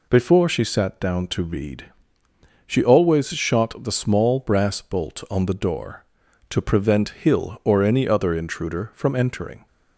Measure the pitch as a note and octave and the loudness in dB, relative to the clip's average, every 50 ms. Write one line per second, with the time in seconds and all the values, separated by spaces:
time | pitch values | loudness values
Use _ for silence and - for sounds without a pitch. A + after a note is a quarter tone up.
0 | _ _ B2+ B2 - - E3+ F3+ F3 E3 - - A2+ - - G#2+ G2 F#2+ - _ | _ _ 2 2 4 4 4 4 4 2 0 -2 -4 -2 -2 -2 -2 -2 -4 _
1 | - F#2 F2+ F2+ F#2 F2 - - F2 E2 E2 D2 D2 C#2+ C2 - - - _ _ | -4 -4 -2 -4 -4 -6 -6 -6 -6 -6 -6 -8 -8 -10 -12 -14 -16 -20 _ _
2 | _ _ _ _ _ _ _ _ _ _ _ _ _ - - B2 - A#2+ B2 D#3+ | _ _ _ _ _ _ _ _ _ _ _ _ _ -2 -2 0 4 6 6 6
3 | F3 E3+ D#3+ D3 C3 - E3+ - - - C3 A2+ A2+ A2+ - - - A2 - - | 6 4 2 2 0 -2 -6 -6 -2 0 0 0 0 -2 -6 -10 -8 -6 -6 -4
4 | - A2+ G2+ G#2 A2 A#2+ B2+ C3+ - - G#2 G2 G2+ G2+ F#2+ - - _ - F#2 | -2 0 2 2 2 2 0 -2 -2 0 0 0 0 0 -4 -8 -10 _ -6 -4
5 | D#2+ - - - - - G2+ F#2+ F#2 F2+ F#2 F#2+ - F#2 D#2+ A#1+ G#1+ - - - | -4 -6 -10 -16 -12 -6 -2 -2 0 -2 -2 -2 -2 -4 -4 -4 -8 -12 -16 -18
6 | _ _ _ _ _ _ _ _ _ _ - B2+ - - - G#2 G2 A2 G#2 G#2 | _ _ _ _ _ _ _ _ _ _ -4 -4 -2 0 0 2 2 2 2 2
7 | G#2 - - - - D#3+ C3 F2 F2+ F2+ G2 - _ A#2 G#2 G2 G2 G#2 A#2 C3+ | 0 -2 -6 -2 0 2 2 2 -2 -8 -12 -4 _ 2 4 4 4 4 2 2
8 | C3 - G#2+ G2+ G2 F2 E2 E2 E2 E2 - - E2+ E2 D#2 E2+ G#2 - _ - | 2 2 0 0 0 0 -2 -2 -4 -6 -8 -8 -6 -6 -6 -6 -8 -8 _ -4
9 | - C#3 C#3 B2+ B2 B2+ - - - - - - - _ _ _ _ _ _ | -4 -2 0 0 -2 -2 -2 -6 -12 -14 -14 -18 -20 _ _ _ _ _ _